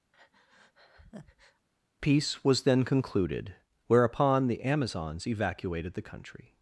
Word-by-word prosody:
Peace 145 -1 +1
was 130 -2 +4
then 130 -2 +3
concluded, 100 - -2 0.3
whereupon 130 +3 +4
the 115 -3 -2
Amazons 110 - -3
evacuated 95 -6 -5
the - - -8
country. - - -19
120 Hz, 90 wpm, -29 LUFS, 100-135 Hz, 0.3 s, was